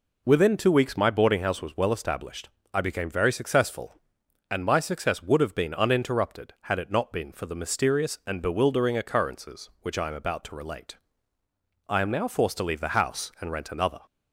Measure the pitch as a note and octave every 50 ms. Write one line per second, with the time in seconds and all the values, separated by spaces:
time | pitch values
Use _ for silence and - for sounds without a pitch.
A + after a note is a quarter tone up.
0 | _ _ _ _ _ A#2+ C#3 D3 F#3 A3 A3 F#3+ - F#3+ E3 C#3 C3+ C3 - G2
1 | G2+ A2+ G#2+ G#2+ G#2+ A2 G#2+ F2+ F2+ F#2+ F#2 - F#2 D#2 - - F#2 G#2 A2+ -
2 | - F#2 D2+ B1+ - - - - - _ _ _ _ _ - G2 F2+ F#2 - F#2
3 | F2 D#2+ - F2 G2+ B2+ B2 - A#2+ - - C#3 A#2 - - - A#1+ - _ _
4 | _ _ _ _ _ _ _ _ _ _ G2 F#2+ F#2 G2+ B2+ D#3+ D#3 - F3+ -
5 | - - F#2 - - F2 C3 D#3 D3 G#2+ - - F2 D#2 D2+ - G#2+ A#2 B2+ B2
6 | A#2+ - B2 A#2 G2+ - - - - - - _ - - G#2 F#2 E2 D#2 F#2+ A2+
7 | A#2+ _ - F2 D2+ C#2 - - - E2+ F2 E2+ E2+ - - - C3+ C3+ C3+ D3
8 | D#3 D#3 - _ _ G2 G2 F2+ E2 F2+ E2+ G2+ C3 C#3+ C3 B2+ B2 B2 A#2+ A#2
9 | - - - A#2 F#2 C2+ B1 - - D2+ C2+ - - - _ _ _ F2+ - F#2+
10 | E2 D#2 D2+ D2+ - F2+ E2 D#2 - - E2 D2+ D2+ D#2 D#2+ B1 - - - _
11 | _ _ _ _ _ _ _ _ _ _ _ _ _ _ _ _ _ - G2+ G2
12 | G2 G2+ A2+ D3+ A3+ B3+ - - A#2+ G2 - - F#2+ E2+ D#2+ D2+ D#2+ D#2 - A2+
13 | F2 B1+ - - - - _ - - E2+ D#2 D#2 C#2+ - D2+ D2+ F#2 F2+ - -
14 | - _ _ _ _ _